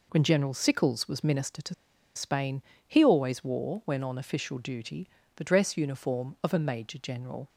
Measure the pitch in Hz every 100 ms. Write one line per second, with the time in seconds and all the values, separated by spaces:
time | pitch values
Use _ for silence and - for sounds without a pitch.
0 | _ 165 143 156 139 131 - 285 151 117
1 | - 139 151 139 139 - - 175 _ _
2 | _ - - 139 135 135 _ _ _ 311
3 | 302 160 131 127 135 127 131 196 - 135
4 | 131 127 - 151 - 131 120 123 110 151
5 | 185 _ _ - 156 185 196 - 143 135
6 | - 123 127 - 170 175 147 120 110 139
7 | - 123 127 120 143